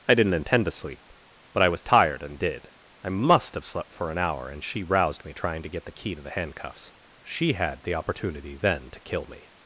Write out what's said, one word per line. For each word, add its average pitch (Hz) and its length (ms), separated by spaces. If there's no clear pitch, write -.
I 127 80
didn't 104 180
intend 92 320
to 82 60
sleep, - 420
but 95 100
I 92 60
was 85 120
tired 80 420
and 73 160
did. 76 300
I 98 60
must 123 460
have 87 100
slept - 280
for 85 160
an 80 80
hour, 76 320
and 71 140
SHE 107 200
roused 87 420
me 73 80
trying 80 300
to 78 60
get 82 160
the - 60
key - 240
to 73 60
the 73 100
handcuffs. - 640
She 165 300
had 82 300
the 87 120
opportunity 76 600
then 71 360
to - 80
kill 76 280
me." - 220